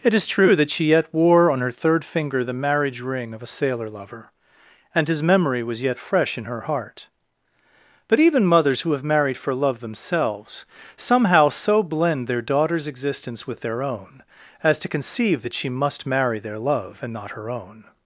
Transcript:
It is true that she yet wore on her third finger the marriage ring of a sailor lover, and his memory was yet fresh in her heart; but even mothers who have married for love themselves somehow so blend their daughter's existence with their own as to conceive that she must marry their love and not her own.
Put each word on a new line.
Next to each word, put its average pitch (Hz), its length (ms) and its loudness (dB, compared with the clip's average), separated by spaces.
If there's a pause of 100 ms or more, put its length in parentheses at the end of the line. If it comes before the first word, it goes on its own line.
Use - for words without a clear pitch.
It 220 120 2
is 208 100 4
true 190 300 4
that 147 160 0
she 165 160 -2
yet 156 240 4
wore 170 400 6
on 131 100 -2
her 123 80 -2
third 160 340 0
finger 139 400 -4
the 123 100 -4
marriage 139 480 -2
ring 123 340 -8
of 113 80 -14
a - 80 -6
sailor 123 360 -2
lover, 107 440 -14 (640)
and 156 120 2
his 156 140 0
memory 156 420 2
was 117 200 -4
yet 127 160 -2
fresh - 400 -2
in 110 60 -10
her 117 160 -8
heart; 120 460 -6 (1000)
but 226 120 2
even 311 240 4
mothers 160 380 4
who 165 120 -2
have 135 100 -4
married 147 340 0
for - 160 -4
love 131 260 -2
themselves 113 880 -4 (300)
somehow 180 540 6
so 208 340 2
blend 156 420 -2
their 123 160 -2
daughter's 151 460 -2
existence 131 580 -6
with 117 160 -10
their 117 220 -4
own 127 400 -10 (400)
as 156 160 4
to - 100 -6
conceive 156 540 0
that 117 100 -8
she - 160 -4
must 135 380 -4
marry 131 320 0
their 107 180 -10
love 113 460 -4
and 117 100 -8
not 101 200 -10
her 110 180 -10
own. 107 320 -12 (220)